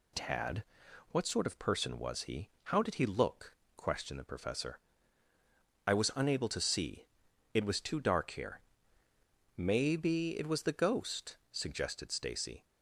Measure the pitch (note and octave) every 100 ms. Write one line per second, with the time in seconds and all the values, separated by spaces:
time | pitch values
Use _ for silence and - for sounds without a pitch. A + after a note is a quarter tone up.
0 | _ - - B1+ A#2+ - - - - -
1 | - E3 - A#2+ F#2+ - - G2+ B1+ A#1+
2 | B1 B1 - C2 G#2+ _ - F#3+ A3 -
3 | A#2+ G2 A#2 - - _ _ - - D2
4 | - C#2 - C2+ B1 - B1+ - _ _
5 | _ _ _ _ _ _ _ _ - G2+
6 | A2 C3+ C#3 C3+ A#2 F#2 - - D2 -
7 | - _ _ _ _ A2+ G#2 - - D#3
8 | A#2 F#2+ - - - - _ _ _ _
9 | _ _ _ _ _ - F2+ A2+ C#3+ E3
10 | D#3+ E3 E3 - D3+ D#3 - D3 F3+ C4
11 | - - - - _ - D#2+ C#2+ C2+ -
12 | - - B1 A#1 - A1+ _ _